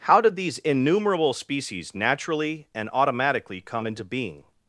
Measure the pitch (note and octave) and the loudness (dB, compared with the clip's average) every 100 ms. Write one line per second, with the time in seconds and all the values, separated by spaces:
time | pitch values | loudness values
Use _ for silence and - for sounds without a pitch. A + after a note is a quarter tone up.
0 | - F#3+ A3+ F#3 F3+ B2 D#3 C#3 C3+ G3 | 6 6 6 2 -6 -2 0 2 2 2
1 | G#3 F3+ D#3 - - C#3 - F#2 D#2 G2 | 2 2 2 0 -6 -6 -6 -10 -10 -2
2 | A2+ C#3+ - D#3 D3+ D#3 - A2+ G#2+ B2 | 0 0 -2 -4 -4 -8 -10 -10 -4 0
3 | C#3+ A#2+ C#3 B2 - F#2 - A#2 A2 G#2+ | 2 2 0 0 -4 -14 -8 -6 -6 -8
4 | F#2+ B2+ A2 D2 - _ | -8 -8 -8 -10 -20 _